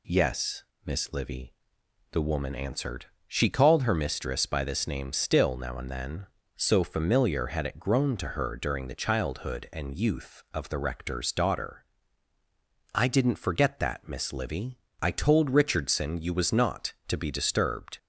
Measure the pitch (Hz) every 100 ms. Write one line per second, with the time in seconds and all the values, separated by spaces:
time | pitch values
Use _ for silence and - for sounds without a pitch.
0 | - 90 78 - - - _ _ - 71
1 | - 71 65 65 64 _ _ _ _ _
2 | _ 82 76 73 67 65 67 69 60 62
3 | - _ _ - 107 - 143 160 120 85
4 | 73 - 65 65 - 71 67 67 - 69
5 | 67 - - 156 85 64 62 64 65 65
6 | 65 82 98 _ _ - - 101 87 80
7 | 82 127 117 71 62 85 69 76 - 123
8 | 143 113 73 67 62 58 76 69 65 -
9 | - 110 82 65 71 60 - 82 69 73
10 | 110 87 - - _ - 71 73 69 65
11 | - 64 - - 90 87 50 - _ _
12 | _ _ _ _ _ _ _ _ _ -
13 | 123 135 123 104 - 85 143 - 65 -
14 | - 67 - 67 64 80 123 127 _ _
15 | 90 - 147 156 147 139 143 85 69 -
16 | 76 85 82 87 85 110 117 - - -
17 | - 78 76 71 - - 78 57 - -